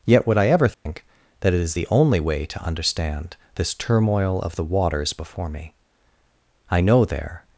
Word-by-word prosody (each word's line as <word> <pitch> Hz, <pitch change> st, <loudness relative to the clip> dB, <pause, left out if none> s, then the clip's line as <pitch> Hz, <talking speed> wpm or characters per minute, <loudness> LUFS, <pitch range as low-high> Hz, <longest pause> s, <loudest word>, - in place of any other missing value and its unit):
Yet 120 Hz, +2 st, +6 dB
would 110 Hz, -2 st, +2 dB
I 100 Hz, -1 st, +4 dB
ever -, -, +5 dB
think -, -, -11 dB, 0.4 s
that 95 Hz, -, +2 dB
it 90 Hz, -, +2 dB
is 85 Hz, -1 st, -3 dB
the 85 Hz, 0 st, -4 dB
only 140 Hz, -, +4 dB
way 75 Hz, -2 st, -3 dB
to 90 Hz, -, -11 dB
understand 80 Hz, -1 st, -3 dB, 0.2 s
this -, -, -2 dB
turmoil 105 Hz, -5 st, +1 dB
of 85 Hz, -, -7 dB
the -, -, -4 dB
waters 80 Hz, -4 st, -1 dB
before 85 Hz, +2 st, -9 dB
me? 75 Hz, +1 st, -13 dB, 0.9 s
I 90 Hz, -, +2 dB
know 115 Hz, +6 st, +5 dB
there -, -, -8 dB
85 Hz, 180 wpm, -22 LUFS, 80-105 Hz, 0.9 s, Yet